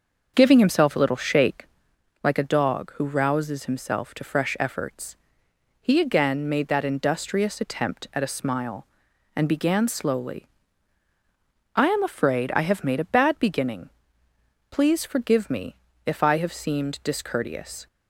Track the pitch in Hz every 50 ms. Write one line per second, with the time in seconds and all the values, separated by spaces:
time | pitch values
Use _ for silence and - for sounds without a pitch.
0 | _ _ _ _ _ _ _ - 262 254 285 247 214 175 - - 156 143 - -
1 | 143 - 127 - - - - 147 131 92 - - - _ _ _ _ _ _ _
2 | _ _ _ _ - 147 139 - 139 143 160 147 143 135 127 - - - - -
3 | 156 139 143 143 135 139 143 156 156 151 147 139 - - 131 131 - - 120 104
4 | - - - - - - - 143 139 - - - 139 131 - - - - _ -
5 | - - - _ _ _ _ _ _ _ _ _ _ _ _ _ _ - 262 330
6 | 339 262 - 165 143 139 135 143 147 147 147 147 143 - 147 143 139 139 139 139
7 | - 143 160 - - - - 196 208 208 - - 220 - - - 120 98 - _
8 | - - - 143 139 - - - - 139 127 127 123 120 101 117 - _ _ _
9 | _ _ _ _ _ _ _ - 156 147 165 151 - 170 185 202 226 233 - -
10 | - 151 131 127 123 131 - - _ _ _ _ _ _ _ _ _ _ _ _
11 | _ _ _ _ _ _ _ _ _ _ _ _ _ _ _ 220 254 349 415 415
12 | 403 359 - - - 139 131 123 123 131 - - 156 170 202 - - 139 131 143
13 | 160 _ - 247 269 302 311 _ - 208 160 - 131 123 110 87 - - _ _
14 | _ _ _ _ _ _ _ _ _ _ _ _ _ _ - - 285 302 330 320
15 | - - - 269 240 - 220 226 208 - 131 98 90 - - _ _ _ _ _
16 | _ - 156 - 156 151 151 160 170 170 - - - 160 147 143 143 143 143 -
17 | _ 147 143 - - - - 120 113 87 78 - - - - - - _ _ _
18 | _